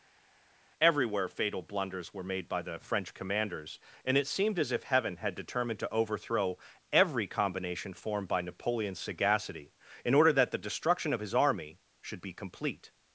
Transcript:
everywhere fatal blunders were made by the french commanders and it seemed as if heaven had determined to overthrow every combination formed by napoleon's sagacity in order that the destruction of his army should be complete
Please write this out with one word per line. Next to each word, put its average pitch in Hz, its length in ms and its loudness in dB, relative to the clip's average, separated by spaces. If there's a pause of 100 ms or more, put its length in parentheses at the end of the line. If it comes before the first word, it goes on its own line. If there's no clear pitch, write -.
(800)
everywhere 117 500 4
fatal 101 320 -2
blunders 95 500 -4
were 95 120 -8
made 95 260 -4
by 87 120 -2
the 82 180 -6
french 98 340 -4
commanders 95 640 -4 (240)
and 131 140 2
it 139 100 0
seemed 202 300 0
as 127 140 0
if 117 120 -2
heaven 113 320 0
had 101 180 -4
determined 113 460 -4
to - 120 -4
overthrow 107 640 0 (340)
every 147 340 4
combination 92 680 -2
formed 104 340 -4
by 90 140 2
napoleon's 101 580 -2
sagacity 98 720 0 (320)
in 120 100 2
order 156 200 6
that 131 180 4
the 110 60 -2
destruction 143 560 0
of 107 80 -2
his 104 120 -4
army 101 460 2 (220)
should 95 180 -8
be 92 140 -8
complete - 580 -6 (240)